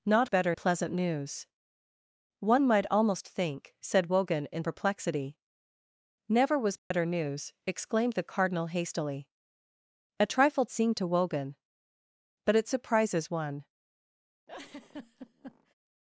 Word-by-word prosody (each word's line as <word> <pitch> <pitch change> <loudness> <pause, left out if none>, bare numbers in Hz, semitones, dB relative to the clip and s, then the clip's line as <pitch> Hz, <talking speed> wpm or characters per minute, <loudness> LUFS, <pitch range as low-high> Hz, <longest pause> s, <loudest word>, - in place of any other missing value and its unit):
"Not 220 +4 +4
better 185 -7 +2
pleasant 175 +1 -1
news, 165 -6 -3 0.9
one 245 +7 +5
might 210 -4 +5
almost 200 -2 +2
think," 155 -7 -5
said 185 -3 +1
Wogan, 180 -6 +1
in 165 0 -7
perplexity. 165 -4 -3 0.9
"Never 270 +6 +4
was 205 -5 0
better 175 -2 -2
news," 145 -5 -4
exclaimed 225 +5 -1
the 180 - -2
Cardinal, 185 -3 -1
hastily, 160 -5 -4 0.9
a 210 - +6
trifle 270 +2 +4
seemed 225 0 +1
to 185 -3 -2
Wogan. 160 -6 -1 0.9
"But 210 - +3
it 220 0 +3
surprises 220 - 0
one. 145 -3 -5
180 Hz, 110 wpm, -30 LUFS, 165-220 Hz, 0.9 s, a